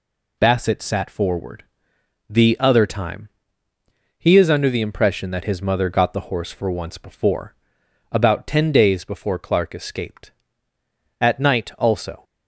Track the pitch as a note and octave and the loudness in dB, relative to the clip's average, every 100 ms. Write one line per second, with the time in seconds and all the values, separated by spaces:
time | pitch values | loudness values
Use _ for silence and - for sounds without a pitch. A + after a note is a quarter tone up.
0 | _ _ _ _ A2 A#2+ - G#2 - G2+ | _ _ _ _ 0 2 -2 -4 -4 -6
1 | G2 - G2 F2 B1 A1 _ _ _ _ | -6 -2 -2 -2 -6 -18 _ _ _ _
2 | _ _ _ G#2+ A#2 - C3+ A#2+ G#2 G#2 | _ _ _ 2 4 4 2 4 2 -2
3 | F2 F2 G#2+ _ _ _ _ _ _ _ | -8 -10 -18 _ _ _ _ _ _ _
4 | _ _ E3 F#3+ E3+ D3 C#3 A#2+ G#2+ - | _ _ 4 6 6 2 2 0 -4 0
5 | G#2 - F#2+ F#2 G#2+ F2+ G2 F#2+ F#2 F2+ | 0 0 -6 -6 -4 -4 -2 -2 0 0
6 | F2+ G2 - F2+ E2 - F#2+ F2 F#2 - | 0 -2 -6 -8 -8 -8 -6 -4 -8 -12
7 | F#2+ _ G#2+ E2+ G1+ _ _ _ _ _ | -20 _ 0 0 -8 _ _ _ _ _
8 | _ A2+ A2+ G#2+ - D3+ D#3+ C3+ G#2 F#2 | _ 0 2 0 -2 -2 2 4 4 2
9 | - G2+ G#2+ F2+ - F2+ F2 - - - | -6 -8 -6 -6 -2 -2 -2 -10 -12 -10
10 | E2+ _ - _ _ _ _ _ _ _ | -12 _ -20 _ _ _ _ _ _ _
11 | _ _ A#2+ B2 C#3 B2 - - A#2 G#2+ | _ _ 0 2 0 0 -4 -2 0 0
12 | - - _ _ | -6 -16 _ _